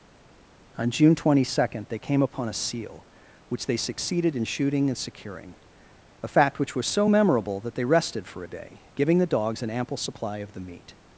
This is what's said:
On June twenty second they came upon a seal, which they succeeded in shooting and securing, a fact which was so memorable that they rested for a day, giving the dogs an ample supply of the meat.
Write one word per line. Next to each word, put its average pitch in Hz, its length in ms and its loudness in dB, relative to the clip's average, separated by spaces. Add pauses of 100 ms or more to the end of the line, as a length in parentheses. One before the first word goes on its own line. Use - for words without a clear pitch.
(760)
On 120 140 0
June 156 240 6
twenty 143 360 2
second 117 380 -2
they 110 100 -6
came 139 240 2
upon 123 260 -2
a 104 40 -6
seal, 101 540 -8 (420)
which - 180 -4
they 120 100 0
succeeded 165 580 -2
in 117 100 0
shooting 139 440 0
and 123 80 -2
securing, - 580 -12 (680)
a 120 60 -6
fact 143 320 4
which - 160 -2
was 123 120 -2
so 208 220 2
memorable 131 540 4
that 113 140 -8
they 123 100 -2
rested 131 420 0
for 92 160 -12
a 87 80 -10
day, 85 340 -14 (120)
giving 156 220 4
the 180 100 4
dogs 113 360 -2
an 110 80 -4
ample 123 260 -4
supply 104 420 -8
of 101 140 -10
the 98 80 -12
meat. 90 340 -14 (240)